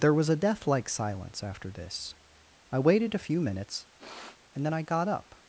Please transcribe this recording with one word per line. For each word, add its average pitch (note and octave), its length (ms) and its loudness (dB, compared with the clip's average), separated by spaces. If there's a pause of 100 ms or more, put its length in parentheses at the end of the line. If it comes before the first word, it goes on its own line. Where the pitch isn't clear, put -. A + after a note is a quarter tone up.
There D3 140 6
was D3+ 140 4
a D#3+ 60 6
deathlike D#3 540 0
silence G2+ 540 -4
after G2 260 -8
this. F2 460 -10 (560)
I C3 80 2
waited G#3 340 4
a G#3 60 -2
few D#3 200 -2
minutes, G2+ 460 -4 (680)
and C#3 100 -4
then D#3 80 0
I D#3+ 120 -2
got E3+ 260 0
up. - 260 -6 (140)